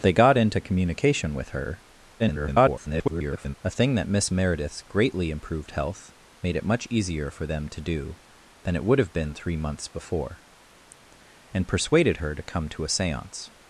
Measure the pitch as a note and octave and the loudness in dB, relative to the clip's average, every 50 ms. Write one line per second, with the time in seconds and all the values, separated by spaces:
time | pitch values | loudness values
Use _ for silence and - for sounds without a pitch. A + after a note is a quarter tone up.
0 | - G2 E2+ - A#2 C3 C#3 B2+ A2+ G#2+ - G2+ - - F#2+ F#2 F#2 F2 - - | 4 4 6 8 8 8 8 6 4 4 2 0 -2 0 0 2 2 2 0 2
1 | - C#3+ C#3+ - - D#2 C#2+ C2 - - - C2+ C2+ - E2+ - - - - - | 2 2 2 2 -2 -4 -4 -6 -8 -6 -6 -6 -4 -4 -8 -10 -14 -20 -20 -20
2 | - - - - A#2 G#2+ D2+ C#2+ D2 D2 C#2 A#2 B2+ C#3+ C3+ - - D2 D2+ D#2+ | -20 -20 -2 0 0 0 0 0 -4 2 4 6 6 6 4 -2 -6 -2 -4 0
3 | - - D#2+ E2+ D2+ C#2+ C#2 - - C#2 C#2 - - F#2+ - - A#2 C#3 C3+ G2+ | 0 0 -2 -2 -2 -2 -4 -4 -6 -8 -8 -4 -4 -4 2 2 2 4 4 0
4 | D#2 - G2 G2+ - - F#2 F#2 F#2 F#2 E2+ D2 C#2+ C#2+ - - - - - G2 | 0 2 0 0 2 2 0 2 2 2 2 0 -2 -6 -8 -12 -16 -2 2 2
5 | A2+ - - F#2 F2 D#2+ D2+ D2+ - - E2 D#2 D2+ - - E2 C#2+ D2 G2 - | 2 2 2 -2 -2 -2 -4 -6 -6 -6 -6 -6 -6 -6 -4 -4 -4 -4 -6 -8
6 | - - - - - - - - - F2+ E2 D#2+ - F#2+ A2+ B2 - - A#2+ A2 | -16 -20 -20 -20 -20 -20 -16 -6 -4 -2 -2 0 0 0 -2 -2 -2 -2 -2 0
7 | G2 F2+ E2 D2+ D2 C#2 - - D#2+ D2 D#2 D2+ D2+ D2 - - D2+ E2 E2 D2+ | 0 0 -2 -4 -4 -6 -6 -8 -6 -4 -4 -4 -4 -6 -8 -8 -4 -4 -4 -4
8 | C#2 D#2 D#2+ - - - - - - - - - - F#2 F2 E2 - G2+ C3+ C3+ | -4 -8 -12 -14 -18 -20 -20 -20 -20 -20 -20 -8 -4 -2 -2 0 2 4 4 4
9 | A2+ F2 - E2+ D#2 D2 D2 - - F2+ E2+ D#2 D#2 D2 D2 - - - - - | 2 0 -2 -4 -4 -4 -6 -6 -6 -4 -4 -2 -2 -4 -4 -6 -10 -12 -12 -12
10 | - - F#2 D#2+ C2+ - - - - - - - - - - - - - - - | -8 -4 -4 -4 -4 -6 -10 -16 -20 -20 -20 -20 -20 -20 -20 -20 -20 -20 -20 -20
11 | - - - - - - - - - - - F#2+ F2+ - - F2+ - - D3 E3 | -20 -20 -20 -20 -20 -20 -20 -20 -20 -6 -2 -2 -2 0 0 -2 2 4 4 4
12 | E3+ A2+ E2+ - F2 D2+ D2+ - - - - F2+ D#2 D2+ - - D#2 D2+ - - | 4 4 2 0 -4 -6 -6 -6 -10 -4 -4 -4 -4 -4 -6 -6 -4 -4 -2 -2
13 | F#2+ F2 D2 A#1+ - F#2+ - - - - - - - | -2 -2 -2 -4 -8 -12 -14 -14 -14 -16 -20 -20 -20